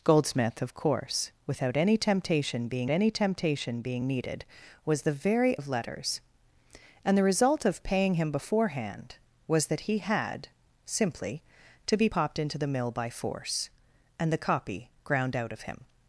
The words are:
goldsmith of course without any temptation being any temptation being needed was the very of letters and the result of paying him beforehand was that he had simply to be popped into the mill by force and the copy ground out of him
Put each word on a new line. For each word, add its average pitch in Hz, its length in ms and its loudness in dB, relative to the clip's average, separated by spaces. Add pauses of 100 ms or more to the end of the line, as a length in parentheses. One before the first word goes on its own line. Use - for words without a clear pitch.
goldsmith 143 600 4
of 123 100 -6
course - 560 -2 (160)
without 135 320 -2
any 196 180 4
temptation 160 720 0
being 127 240 -2
any 196 180 4
temptation 160 720 -2
being 123 240 -4
needed 127 400 -4 (400)
was 151 180 0
the 156 100 2
very 220 440 2
of 143 120 -10
letters - 540 -4 (840)
and 196 140 4
the 196 60 6
result 247 420 4
of - 180 0
paying 190 320 2
him 160 160 0
beforehand 139 840 -2 (320)
was 156 200 2
that 151 140 -2
he 214 160 0
had 170 520 -2 (360)
simply 151 560 -2 (460)
to 220 100 2
be 214 100 4
popped 160 360 0
into 151 180 -2
the 147 80 -2
mill 127 240 0
by 120 200 -4
force - 600 -6 (480)
and 160 140 2
the 160 60 0
copy 120 520 -4 (140)
ground 131 320 0
out 117 160 -4
of 107 100 -14
him - 220 -12 (240)